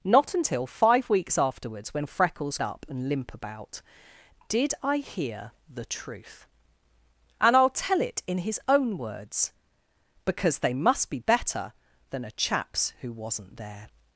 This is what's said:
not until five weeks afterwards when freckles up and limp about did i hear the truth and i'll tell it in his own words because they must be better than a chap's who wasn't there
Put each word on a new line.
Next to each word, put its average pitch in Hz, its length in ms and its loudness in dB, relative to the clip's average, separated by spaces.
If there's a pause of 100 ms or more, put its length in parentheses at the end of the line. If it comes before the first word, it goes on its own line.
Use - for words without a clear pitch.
not 233 300 6
until 156 320 0
five 240 440 4
weeks 196 280 2
afterwards 120 560 -2
when 147 120 -2
freckles 151 560 0
up 107 280 -4
and 131 180 -4
limp 139 260 -2
about 107 480 -12 (680)
did 262 320 0
i 285 160 0
hear 113 540 -6 (200)
the 120 140 -8
truth - 640 -12 (920)
and 233 160 6
i'll 262 140 8
tell 359 320 0
it - 240 -4
in 185 140 -2
his 190 280 -4
own 262 300 4
words 107 540 -6 (760)
because 175 340 0
they 127 140 0
must 165 360 2
be 135 100 -4
better 117 540 0 (360)
than 127 160 -6
a 110 60 -10
chap's - 680 -4
who 123 100 -8
wasn't 110 460 -10
there 104 320 -12 (260)